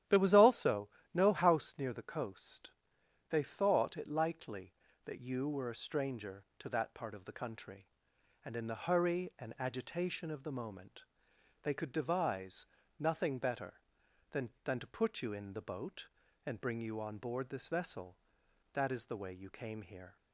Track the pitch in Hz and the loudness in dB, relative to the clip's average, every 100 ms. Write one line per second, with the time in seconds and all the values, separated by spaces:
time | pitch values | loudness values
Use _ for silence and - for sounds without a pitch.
0 | _ 196 190 202 226 - 143 104 104 - | _ 6 10 12 12 10 2 2 -4 -16
1 | _ 165 196 170 175 160 - - 131 117 | _ 4 4 6 6 6 0 -4 -4 -4
2 | - 165 113 92 - - - _ _ _ | -6 -4 -4 -6 -14 -14 -20 _ _ _
3 | _ _ _ 160 139 - 202 147 117 - | _ _ _ 0 0 0 4 4 4 -4
4 | - 151 160 165 - 101 95 _ _ _ | -4 0 0 -2 -8 -10 -10 _ _ _
5 | - 120 123 127 143 143 123 113 - 147 | -12 -10 -4 -2 -2 -2 -4 -6 -4 -2
6 | 139 120 101 98 _ _ 113 117 113 - | -2 -4 -8 -10 _ _ -4 -2 -2 -6
7 | 113 104 92 - 120 110 - 95 - _ | -10 -8 -12 -8 -8 -8 -12 -16 -18 _
8 | _ _ _ _ - 117 113 110 - 180 | _ _ _ _ -8 -6 -4 -4 0 2
9 | 175 175 180 - 113 - 131 127 139 170 | 2 -2 -6 -10 -14 -4 -4 -4 -6 -4
10 | 180 - 160 147 147 131 113 95 92 - | -4 -4 -6 -6 -6 -6 -6 -10 -16 -20
11 | - _ _ _ _ _ 151 139 151 160 | -20 _ _ _ _ _ -4 -2 -4 -4
12 | 135 180 156 95 95 - - _ _ _ | 0 0 0 -2 -6 -14 -16 _ _ _
13 | 156 160 160 131 131 117 92 - _ _ | -2 0 -2 0 -2 -2 -8 -12 _ _
14 | _ _ _ 147 120 _ - 123 - - | _ _ _ -6 -6 _ -4 -4 -6 -2
15 | 226 - 117 104 98 98 95 95 156 - | -2 0 -6 -6 -6 -8 -6 -6 -8 -10
16 | - _ _ _ - 113 127 117 113 110 | -18 _ _ _ -8 -4 -4 -4 -4 -4
17 | 107 107 120 123 131 135 - 165 175 - | -6 -6 -6 -4 -6 -8 -4 -4 -4 -10
18 | 90 - _ _ _ _ _ 139 135 123 | -12 -16 _ _ _ _ _ -2 0 -2
19 | - 110 95 92 95 - 113 110 98 95 | -6 -6 -6 -10 -14 -10 -10 -10 -12 -16
20 | 92 _ _ | -16 _ _